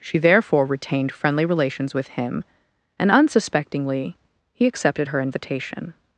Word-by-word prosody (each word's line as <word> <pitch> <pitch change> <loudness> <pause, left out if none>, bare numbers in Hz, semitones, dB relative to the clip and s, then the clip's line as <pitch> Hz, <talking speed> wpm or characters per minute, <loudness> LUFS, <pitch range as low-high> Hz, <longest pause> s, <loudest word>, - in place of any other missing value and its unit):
She - - -2
therefore 170 -3 +5
retained 135 0 -3
friendly 150 +1 0
relations 140 -5 -1
with 135 -2 -4
him 120 -1 -5 0.6
and 190 - +3
unsuspectingly 150 - +1 0.3
he 245 - +2
accepted 150 - -1
her 140 -1 -2
invitation. 135 +4 -7
145 Hz, 125 wpm, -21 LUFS, 135-170 Hz, 0.6 s, therefore